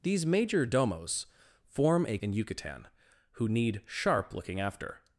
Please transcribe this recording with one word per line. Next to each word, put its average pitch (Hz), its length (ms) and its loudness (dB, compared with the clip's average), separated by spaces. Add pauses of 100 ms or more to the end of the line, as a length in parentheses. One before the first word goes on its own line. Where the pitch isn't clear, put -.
These 180 220 0
major 190 400 2
domos 113 600 0 (400)
form 160 420 4
a 107 120 -2
in 104 140 -2
Yucatan 78 540 -6 (460)
who 113 160 0
need 110 360 0
sharp - 480 -2
looking 92 280 -6
after. - 400 -6 (180)